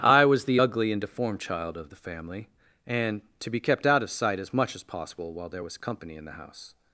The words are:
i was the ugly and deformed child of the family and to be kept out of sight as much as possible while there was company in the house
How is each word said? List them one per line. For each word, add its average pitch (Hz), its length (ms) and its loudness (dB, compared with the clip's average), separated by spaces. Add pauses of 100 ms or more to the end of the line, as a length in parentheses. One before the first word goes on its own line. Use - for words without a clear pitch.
i 139 220 8
was 139 200 4
the 127 140 4
ugly 113 360 4
and 104 80 0
deformed 107 400 -4
child 82 360 -6
of 78 120 -10
the 98 80 -18
family 87 540 -10 (360)
and 113 340 -2 (200)
to 113 100 -8
be 117 80 -2
kept 135 260 2
out 143 160 6
of 107 100 -6
sight 101 280 0
as 95 140 -8
much 123 240 0
as - 80 -16
possible 82 480 -10
while 85 160 -10
there 90 160 -10
was 82 160 -12
company 85 380 -8
in 78 80 -14
the 78 80 -14
house - 440 -18 (200)